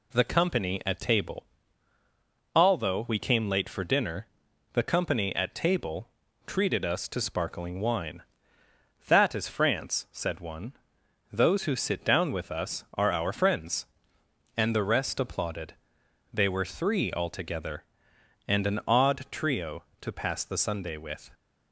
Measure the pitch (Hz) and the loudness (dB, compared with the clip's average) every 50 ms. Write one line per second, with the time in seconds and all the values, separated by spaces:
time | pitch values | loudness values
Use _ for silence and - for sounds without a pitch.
0 | _ _ - 120 117 - - 170 175 180 - 120 98 90 95 - - - 92 - | _ _ 2 2 2 4 4 2 2 4 0 0 0 0 -2 -2 -2 -2 -2 -2
1 | - - 120 104 90 - - - _ _ _ _ _ _ _ _ _ _ _ _ | 0 2 2 2 0 -4 -8 -10 _ _ _ _ _ _ _ _ _ _ _ _
2 | _ _ _ _ _ _ _ _ _ _ _ 160 175 196 190 135 110 98 92 101 | _ _ _ _ _ _ _ _ _ _ _ 6 6 6 6 4 2 2 2 0
3 | 117 - 113 104 - - 123 113 113 101 98 98 92 - - - 90 87 131 139 | 0 0 -2 -2 2 2 2 2 2 2 2 0 0 0 -4 -4 0 0 0 0
4 | 120 87 80 87 - _ _ _ _ _ _ _ _ _ - 180 - - - 175 | 0 -2 -4 -6 -8 _ _ _ _ _ _ _ _ _ -2 -2 0 2 2 0
5 | 175 - 147 117 101 98 - - 92 - _ - - 170 190 156 - 82 78 90 | 2 2 0 0 0 0 0 -2 -2 -4 _ -2 0 0 0 0 -2 -4 -4 -6
6 | 113 _ _ _ _ _ _ _ _ - - - 104 98 117 98 87 87 87 - | -8 _ _ _ _ _ _ _ _ -4 -2 0 2 2 2 0 0 0 -2 -4
7 | - - - 127 - - _ 92 85 80 - - 87 90 90 95 101 117 120 101 | -4 -6 -4 -4 -4 -2 _ -2 -2 -2 -4 -6 -6 -6 -4 -2 0 0 0 0
8 | 82 78 78 - - _ _ _ _ _ _ _ _ _ _ _ _ _ _ _ | -2 -6 -10 -12 -18 _ _ _ _ _ _ _ _ _ _ _ _ _ _ _
9 | _ - 160 196 208 - - 107 - - - - 151 151 107 80 82 82 - - | _ 4 6 6 6 4 0 -6 -6 -6 -2 0 2 2 2 0 -4 -6 -6 -6
10 | - _ _ - - 95 85 85 85 82 80 80 92 127 - - _ _ _ _ | -8 _ _ -4 -4 -4 -4 -2 -6 -8 -8 -6 -8 -10 -12 -14 _ _ _ _
11 | _ _ _ _ _ _ - 101 120 156 190 202 - 165 131 - - - 98 87 | _ _ _ _ _ _ 2 4 4 4 4 2 0 -2 -2 -2 -2 -4 -4 -2
12 | - - 117 151 190 156 110 90 - - - 80 85 - - - - _ - - | 2 4 4 4 4 0 -2 -4 -4 -4 -4 -4 -4 -4 -6 -10 -12 _ -2 0
13 | 101 104 87 82 85 92 107 - 185 196 165 90 80 82 - - - _ _ _ | 2 2 2 0 -2 -2 0 2 2 2 2 0 -4 -6 -8 -8 -8 _ _ _
14 | _ _ _ _ _ _ _ _ _ _ _ - 110 113 110 110 101 98 110 131 | _ _ _ _ _ _ _ _ _ _ _ 0 0 2 2 2 2 4 2 2
15 | 135 - - - 127 - - - 87 85 82 82 80 - - _ _ _ _ _ | 2 -2 -4 -4 -4 -4 -2 -4 -4 -4 -4 -8 -10 -10 -14 _ _ _ _ _
16 | _ _ _ _ _ _ - 107 101 98 92 95 95 - - - 160 196 226 196 | _ _ _ _ _ _ 0 2 2 2 2 0 -2 -2 -4 -2 -2 0 0 0
17 | 123 90 - 85 87 85 - - 85 - 87 80 78 80 76 - _ _ _ _ | 0 -2 -2 -2 -2 -2 -4 -8 -6 -4 -6 -4 -4 -6 -8 -8 _ _ _ _
18 | _ _ _ _ _ _ _ _ _ - 101 101 95 101 101 107 - - 117 123 | _ _ _ _ _ _ _ _ _ 0 0 2 2 0 -2 -2 2 4 4 6
19 | 131 139 143 139 147 _ - - - 156 135 98 85 78 76 80 _ _ _ _ | 6 4 2 -2 -6 _ -8 -4 -2 -2 -2 -2 -4 -6 -8 -10 _ _ _ _
20 | - 117 - - - - - - - _ 120 - - - 104 101 90 87 80 76 | -10 -10 -8 -4 -4 -4 -4 -4 -6 _ -4 -2 -2 -2 -2 -4 -4 -6 -6 -6
21 | 78 76 78 - - - - _ _ _ _ _ _ _ | -8 -8 -10 -10 -10 -20 -20 _ _ _ _ _ _ _